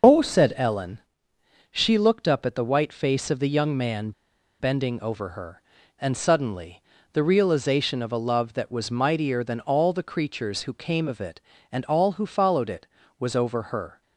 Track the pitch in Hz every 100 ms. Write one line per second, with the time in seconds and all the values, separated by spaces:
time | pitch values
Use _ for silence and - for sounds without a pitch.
0 | 233 311 - - 139 - 123 101 90 107
1 | _ _ _ _ _ _ _ - - 220
2 | 214 226 175 135 - - 117 139 151 -
3 | 139 135 - 135 139 147 151 135 123 107
4 | 107 - _ _ _ _ 131 139 131 120
5 | 110 107 95 92 85 82 _ _ _ _
6 | 135 123 - 160 127 92 85 85 _ _
7 | _ 156 151 196 190 151 139 139 - 127
8 | 117 117 117 120 117 123 110 120 107 120
9 | 135 160 147 123 120 120 - 143 170 180
10 | - - 151 - 110 98 - 117 - 165
11 | 156 117 92 - _ - _ 127 127 156
12 | 196 185 208 - 190 165 110 90 _ _
13 | _ _ 123 123 120 117 107 113 82 -
14 | _